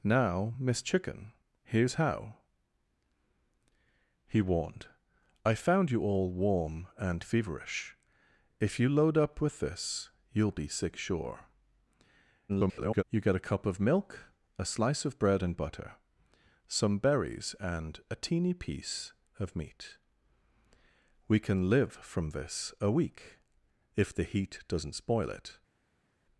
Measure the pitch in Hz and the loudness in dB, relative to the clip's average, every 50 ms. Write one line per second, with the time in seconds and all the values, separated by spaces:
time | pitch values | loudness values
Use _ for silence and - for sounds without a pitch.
0 | - 101 110 135 123 98 87 92 101 113 117 127 131 127 117 - - - - 185 | 4 4 4 4 4 2 2 0 -2 -2 -4 -2 -2 -2 -2 -2 0 0 0 0
1 | - - - - 101 107 - _ _ _ _ _ _ - - 110 120 123 - - | 0 -2 -10 -10 -16 -18 -20 _ _ _ _ _ _ 0 2 4 4 4 2 0
2 | 160 139 80 - - 107 107 _ _ _ _ _ _ _ _ _ _ _ _ _ | 0 0 0 -4 -8 -12 -16 _ _ _ _ _ _ _ _ _ _ _ _ _
3 | _ _ _ _ _ _ _ _ _ _ _ _ _ _ _ _ _ _ _ _ | _ _ _ _ _ _ _ _ _ _ _ _ _ _ _ _ _ _ _ _
4 | _ _ _ _ _ _ - 110 98 92 90 85 78 - - - - - _ _ | _ _ _ _ _ _ 2 2 4 4 2 2 0 -2 -10 -16 -20 -20 _ _
5 | _ _ _ _ _ _ _ _ _ 113 113 - - 175 180 196 185 147 123 110 | _ _ _ _ _ _ _ _ _ 0 0 2 2 2 4 4 4 2 2 0
6 | 73 104 101 95 95 92 90 90 95 104 98 87 82 78 78 82 90 - - - | 2 2 2 2 2 0 0 0 2 2 2 2 0 -2 -6 -8 -10 -12 -10 -4
7 | 101 92 87 82 - - - 117 107 90 76 - - - - - - - - _ | -2 -2 -2 -2 -2 0 0 0 0 0 -8 -8 -8 -8 -8 -8 -10 -10 -16 _
8 | _ _ _ _ _ _ _ _ _ _ _ _ 107 101 - - 120 131 143 147 | _ _ _ _ _ _ _ _ _ _ _ _ -2 -2 2 2 2 4 4 4
9 | 151 160 151 156 127 - - - 151 147 - - - - 92 - - - - - | 4 4 4 4 2 2 0 -2 -2 -2 0 -2 -6 -4 -4 -6 -8 -8 -8 -8
10 | - - _ _ _ _ - 104 107 104 - - 76 71 - - - 82 - - | -10 -14 _ _ _ _ 0 2 2 2 0 -2 -8 -6 -4 -4 -4 -4 -4 -6
11 | - - 95 80 - 60 - - - _ _ _ _ _ _ _ _ _ _ _ | -4 -4 -2 -2 -2 -6 -8 -12 -16 _ _ _ _ _ _ _ _ _ _ _
12 | _ _ _ _ _ _ _ _ _ - 101 98 101 92 - - - 98 113 104 | _ _ _ _ _ _ _ _ _ -2 2 2 2 2 2 0 -2 0 0 0
13 | 92 _ - 110 - 107 92 92 - - 104 95 - 107 90 - 98 117 156 196 | 0 _ -2 2 2 4 2 2 0 -2 -4 0 0 -2 0 2 2 4 4 2
14 | - - - - - - _ _ _ _ _ - 95 - - - 110 123 151 - | 0 -4 -16 -20 -20 -20 _ _ _ _ _ -8 -6 -4 0 0 0 0 0 0
15 | - 147 - _ 110 98 98 95 92 87 82 - 76 76 - - - - - _ | -4 -6 -2 _ 4 4 4 4 2 0 -2 -2 -4 -6 -6 -10 -14 -16 -18 _
16 | _ _ _ _ _ _ _ _ _ _ _ _ _ _ - - 117 104 101 98 | _ _ _ _ _ _ _ _ _ _ _ _ _ _ -2 0 2 2 2 4
17 | - 139 147 131 87 62 - - - - - - - 90 85 82 80 80 73 - | 4 2 4 2 0 -2 -6 -8 -10 -10 -10 -6 -4 -4 -4 -4 -6 -8 -10 -14
18 | - _ 95 - - - 165 170 175 180 180 180 - - 73 - - - - - | -10 _ -8 -8 -4 -2 0 0 2 0 -2 -2 -6 -8 -6 -6 -8 -10 -10 -10
19 | - - - _ _ _ _ - 104 - _ 85 78 - - _ - - - _ | -10 -14 -18 _ _ _ _ -8 -8 -4 _ -8 -8 -8 -12 _ -18 -18 -18 _
20 | _ _ _ _ _ _ _ _ _ _ _ _ _ _ - _ _ _ _ _ | _ _ _ _ _ _ _ _ _ _ _ _ _ _ -20 _ _ _ _ _
21 | _ _ _ _ _ - 107 107 - - 101 95 90 92 110 139 120 - - - | _ _ _ _ _ 2 2 2 4 2 2 2 4 4 4 4 2 0 -4 -16
22 | - - - 95 82 76 71 73 65 - - - - - - _ - 101 113 165 | -20 -6 -4 -4 -4 -2 -6 -8 -8 -8 -10 -10 -10 -10 -8 _ 0 2 2 2
23 | 151 - _ - - - - _ _ _ _ _ _ _ _ _ _ _ _ - | 0 0 _ -14 -20 -20 -20 _ _ _ _ _ _ _ _ _ _ _ _ 0
24 | 98 - - - 85 - - 101 95 - - - - - 92 82 76 73 - - | 0 0 0 -4 -4 0 0 -2 -2 -2 -8 -16 -8 -4 -4 -4 -4 -6 -10 -10
25 | - - 117 113 85 57 50 - _ - - _ _ _ _ _ _ _ _ _ | -4 -2 0 0 0 -4 -6 -10 _ -18 -20 _ _ _ _ _ _ _ _ _
26 | _ _ _ _ _ _ _ | _ _ _ _ _ _ _